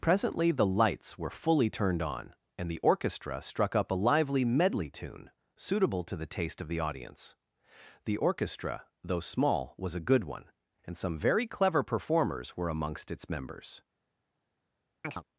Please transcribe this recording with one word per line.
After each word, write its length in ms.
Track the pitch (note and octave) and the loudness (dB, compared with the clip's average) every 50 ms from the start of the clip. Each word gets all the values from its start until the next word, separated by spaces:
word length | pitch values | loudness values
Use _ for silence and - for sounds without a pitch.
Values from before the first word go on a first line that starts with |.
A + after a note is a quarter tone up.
Presently 500 | - D#3+ F3+ G3+ - G3+ - - E3+ E3+ | 4 4 4 4 2 -2 0 2 2 2
the 140 | D#3 B2+ G#2+ | 4 4 4
lights 540 | F#2+ F#2 G2+ A2+ G2+ D2+ - - - - - | 4 6 6 6 4 4 0 -8 -12 -8 -4
were 100 | E2 D2+ | -6 -6
fully 400 | - - - D#3+ E3 D3+ A#2+ A2 | -6 -2 2 2 4 4 4 2
turned 320 | - - G#2+ F#2+ F2+ E2 | 2 2 2 2 2 2
on, 320 | D#2+ D2+ C2 A#1 G1+ G1+ - _ _ _ _ | 0 -2 -4 -6 -8 -14 -18 _ _ _ _
and 140 | - F2+ E2+ | -6 -4 -4
the 80 | E2+ - | -4 2
orchestra 600 | - C#3 F#3 - - A2 - - - D2 C2+ C2 - | 4 4 4 4 0 -4 -4 -4 -6 -6 -6 -6 -6
struck 320 | - - - G#2+ G2 - | -6 0 0 0 2 2
up 160 | G#2+ G2 - | 0 0 2
a 100 | F#2+ F#2 | 0 2
lively 420 | G2 A#2 C#3 D#3 D#3 C3+ C#3 C3+ B2+ | 4 4 4 4 2 2 0 0 2
medley 460 | A#2+ A#2 C#3+ F3 F#3+ D3 G#2+ E2 C#2+ | 2 2 4 2 2 0 -2 -4 -4
tune, 400 | - - - C#2 G#1+ G1+ - - _ _ _ _ _ | -6 -10 -10 -10 -10 -14 -16 -18 _ _ _ _ _
suitable 480 | - - - G3 G#3+ G3 C#3+ G2 F#2 E2+ | -12 -4 -2 2 2 2 2 2 0 0
to 100 | - G2 | -2 -4
the 100 | D#2+ D#2+ | -6 -4
taste 340 | - - - F2 D#2+ - - | -6 -4 -4 -2 -4 -4 -6
of 80 | E2+ | -6
the 120 | D2+ E2 E2 | -4 -2 -2
audience. 560 | D#2+ D#2 C#2 C2+ A#1+ - - - - - - _ _ _ _ _ _ _ - - - - - _ _ | -2 -2 -4 -6 -10 -12 -12 -12 -14 -14 -14 _ _ _ _ _ _ _ -20 -20 -20 -20 -20 _ _
The 120 | A2 G#2 | -4 -2
orchestra, 680 | - - F3 - - G#2 F2+ - - - D#2 A#1 G#1+ - _ _ _ - | 2 2 0 2 0 -4 -4 -4 -6 -4 -6 -6 -6 -10 _ _ _ -4
though 160 | F2 F#2 F2 | -2 -2 -2
small, 560 | E2+ - - B2 C#3 C#3+ G2+ D2 C2 - - | -2 -2 -2 0 2 2 2 0 -2 -6 -8
was 160 | - F#2 F2 D#2 | -6 -6 -4 -4
a 140 | F2 E2 | -4 2
good 160 | A#2+ C3 B2 F#2+ | 4 4 4 4
one, 220 | D2+ A#1+ G1+ - - _ _ _ _ _ _ _ | -2 -8 -10 -12 -16 _ _ _ _ _ _ _
and 120 | - F2+ | -12 -8
some 220 | - - F#2 E2 D2+ | -4 -2 -2 -2 2
very 300 | F2+ B2 E3 A3 B3 A3 | 2 2 2 2 0 -4
clever 340 | - - G3 F#3+ D#3+ D3+ | 0 0 2 2 4 2
performers 760 | A#2+ - A#2 G2+ - - D#3+ E3 C#3+ F#2 C#2 B1+ B1 - - | 0 2 -2 -4 0 2 2 2 2 2 0 -4 -8 -10 -6
were 120 | - F2 E2+ | -2 -2 0
amongst 420 | D#2+ D#2 D#2 D2+ D2+ - - - | 0 0 -2 -2 -4 -6 -8 -8
its 180 | E2+ - - - | -8 -8 -6 -6
members. 540 | E2 C#2+ C2+ B1+ - - - - - - _ _ _ _ _ _ _ _ _ _ _ _ _ _ _ _ _ _ _ _ _ _ _ _ - D#3 - F2+ - _ _ | -4 -6 -4 -8 -10 -10 -10 -12 -12 -12 _ _ _ _ _ _ _ _ _ _ _ _ _ _ _ _ _ _ _ _ _ _ _ _ -12 -10 -10 -10 -12 _ _